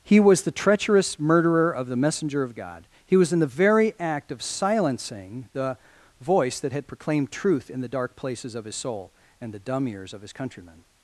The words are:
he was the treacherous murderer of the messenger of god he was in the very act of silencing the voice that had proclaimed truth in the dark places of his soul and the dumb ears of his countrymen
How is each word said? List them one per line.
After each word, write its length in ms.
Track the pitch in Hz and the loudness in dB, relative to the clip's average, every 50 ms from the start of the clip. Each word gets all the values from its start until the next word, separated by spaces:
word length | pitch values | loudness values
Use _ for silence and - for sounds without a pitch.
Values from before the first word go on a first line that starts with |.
| _ | _
he 160 | - 208 214 | 6 6 8
was 220 | 208 202 190 - | 8 8 6 6
the 100 | - 165 | 2 -6
treacherous 680 | - - - 196 208 202 - - 208 196 185 - - - | -6 0 2 2 2 2 2 2 2 2 2 0 -6 -4
murderer 520 | 147 151 165 170 165 170 165 165 160 170 | 2 4 4 4 4 4 2 2 2 2
of 160 | 139 123 127 | 0 -4 -6
the 80 | 123 127 | -4 -2
messenger 480 | 123 139 151 156 - 160 151 139 143 135 | 0 0 0 0 -2 -6 -4 -4 -4 -4
of 120 | 120 113 | -4 -8
god 320 | 110 98 87 87 85 - _ _ _ _ | -14 -14 -14 -14 -18 -20 _ _ _ _
he 120 | _ 185 | _ 4
was 140 | 185 180 139 | 4 4 4
in 80 | 175 170 | 4 2
the 80 | 160 | 0
very 460 | 139 113 143 185 208 214 220 220 220 - - | 0 2 2 4 4 6 4 4 2 0 -4
act 320 | 175 165 151 143 _ - | -6 -4 -4 -6 _ -10
of 100 | 147 117 | -12 -10
silencing 1080 | - - - - 196 196 220 226 185 143 123 110 - - 127 101 92 92 107 127 123 - _ | -10 -10 -6 -4 -2 0 0 2 2 0 -2 -4 -8 -12 -12 -14 -14 -14 -14 -14 -16 -10 _
the 240 | 139 135 131 127 _ _ _ _ _ _ _ _ _ | -6 -6 -6 -6 _ _ _ _ _ _ _ _ _
voice 400 | 123 143 185 190 135 127 - - | -2 2 2 2 2 0 -4 -6
that 120 | - 135 | -8 -6
had 160 | 120 143 131 | -6 -6 -8
proclaimed 440 | - - _ - - 151 151 139 - | -10 -18 _ -4 0 0 0 0 -2
truth 380 | - - - 202 170 131 - - | -6 -2 0 0 0 0 -2 -8
in 120 | - 131 | -10 -10
the 80 | 127 117 | -8 -6
dark 260 | 135 131 123 123 _ | -6 -6 -6 -6 _
places 380 | - - 135 123 - - 127 107 | -10 -8 -8 -8 -8 -10 -12 -12
of 120 | 117 107 | -12 -12
his 100 | 107 101 | -10 -12
soul 380 | - - 135 113 101 92 - _ _ _ _ _ _ | -8 -8 -8 -8 -8 -10 -14 _ _ _ _ _ _
and 140 | 123 113 104 | -14 -12 -12
the 60 | 101 | -12
dumb 280 | - 131 131 135 139 123 | -8 -6 -4 -4 -4 -4
ears 240 | 104 95 95 92 | -6 -10 -14 -14
of 80 | - 98 | -16 -18
his 140 | 104 101 - | -18 -18 -12
countrymen 500 | - 135 123 - 101 90 87 80 82 _ _ _ _ | -12 -12 -12 -12 -14 -20 -20 -20 -20 _ _ _ _